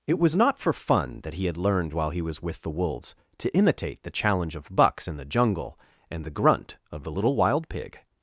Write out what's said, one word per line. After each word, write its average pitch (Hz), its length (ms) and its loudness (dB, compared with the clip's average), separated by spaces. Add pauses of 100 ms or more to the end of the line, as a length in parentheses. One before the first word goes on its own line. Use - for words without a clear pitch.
It 147 120 2
was 160 160 4
not 240 240 4
for 160 140 0
fun 64 500 0
that 76 120 -8
he 90 100 -2
had 85 120 0
learned 90 360 2
while 78 160 0
he 85 120 -2
was 80 200 -4
with 85 200 -6
the - 80 -6
wolves 78 460 -4 (220)
to - 180 -4
imitate 156 480 2
the 85 60 -10
challenge 90 460 0
of 78 180 -12
bucks - 340 2
in 80 80 -6
the 69 100 -10
jungle 87 520 0 (320)
and 80 140 -6
the 78 60 -8
grunt - 480 0 (120)
of 73 140 -10
the 78 80 -6
little 101 240 0
wild 120 340 2
pig. - 300 -10 (240)